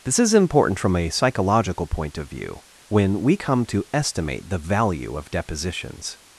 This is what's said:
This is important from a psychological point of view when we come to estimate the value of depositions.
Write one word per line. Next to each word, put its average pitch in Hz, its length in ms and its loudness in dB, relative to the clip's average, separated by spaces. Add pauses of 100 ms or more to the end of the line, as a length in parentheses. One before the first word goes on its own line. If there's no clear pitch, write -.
This - 140 0
is 226 160 4
important 147 460 6
from 95 160 2
a 85 160 0
psychological 98 720 0
point 76 320 -6
of 76 100 -10
view 50 360 -12 (240)
when 101 340 2
we 151 160 4
come 127 300 0
to 101 260 -2
estimate 82 580 -4
the 95 80 -2
value 82 600 -2
of 73 120 -12
depositions. - 920 -8 (180)